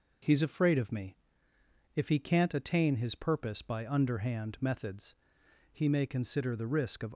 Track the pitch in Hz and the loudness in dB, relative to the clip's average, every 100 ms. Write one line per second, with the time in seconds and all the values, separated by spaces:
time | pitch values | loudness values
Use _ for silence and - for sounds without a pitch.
0 | _ _ - 147 151 - 180 143 110 110 | _ _ 2 2 2 2 4 4 0 -6
1 | 95 - _ _ _ _ _ _ _ - | -8 -14 _ _ _ _ _ _ _ -4
2 | - 151 - 170 175 143 - 175 160 127 | 0 0 4 2 4 0 0 2 2 2
3 | 120 - - 156 113 104 - 113 113 143 | -2 -4 -2 -2 -2 -8 -6 -6 -2 0
4 | 131 117 120 117 110 - 131 127 107 98 | 2 0 -2 -4 -6 -4 -4 -2 -6 -10
5 | - _ _ _ _ _ _ - 151 143 | -16 _ _ _ _ _ _ -2 0 2
6 | 135 127 120 147 127 117 113 151 120 - | 0 -2 -2 -4 -4 -4 -2 -2 -2 -6
7 | 110 | -8